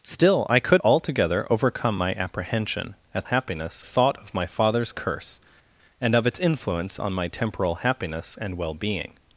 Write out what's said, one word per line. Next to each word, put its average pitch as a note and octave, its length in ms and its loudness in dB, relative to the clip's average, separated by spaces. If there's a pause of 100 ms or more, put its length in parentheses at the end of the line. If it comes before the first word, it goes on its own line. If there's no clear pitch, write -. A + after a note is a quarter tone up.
Still E3 460 4
I B2 100 6
could F3+ 240 4
altogether G2 640 2
overcome A#2 480 2
my F2+ 180 0
apprehension F#2 800 -4 (200)
at G2 120 -4
happiness E2 640 -2
thought C3 340 2
of - 180 -18
my F2+ 120 0
father's A2+ 460 0
curse, - 480 -6 (580)
and A#2 140 2
of A#2 140 4
its - 120 -2
influence G2+ 600 -2
on G2 140 -2
my F2+ 140 -2
temporal G2 480 -2
happiness E2+ 640 -4
and F#2+ 160 -6
well E2 180 -4
being. G2 400 -6 (240)